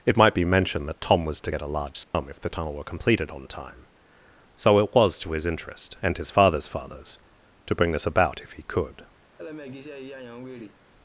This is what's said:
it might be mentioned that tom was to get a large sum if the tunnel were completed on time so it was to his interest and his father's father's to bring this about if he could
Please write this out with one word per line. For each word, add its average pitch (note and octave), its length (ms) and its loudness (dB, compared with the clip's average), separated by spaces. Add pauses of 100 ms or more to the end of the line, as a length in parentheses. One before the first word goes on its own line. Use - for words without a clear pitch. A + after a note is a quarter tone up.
it A#2+ 140 4
might A2 160 8
be F2+ 120 2
mentioned F2+ 440 2
that - 120 -10
tom F2 240 2
was D#2 160 -6
to F2 100 -4
get D#2 140 -4
a D2 40 -8
large C#2+ 320 -6
sum C#2+ 320 -4
if C#2+ 120 -18
the - 100 -6
tunnel D#2 240 -6
were C#2+ 100 -10
completed F2 460 0
on C2+ 160 -14
time - 400 -14 (680)
so G#2 240 6
it G#2 160 0
was G#2 260 6
to D#2+ 120 -6
his D#2+ 140 -2
interest - 560 -8
and F2+ 140 0
his E2 140 -6
father's E2+ 360 4
father's - 520 -12 (460)
to - 100 -4
bring E2+ 180 2
this D2+ 140 -2
about F2 360 2
if - 100 -18
he D2 100 -16
could - 440 -6 (2000)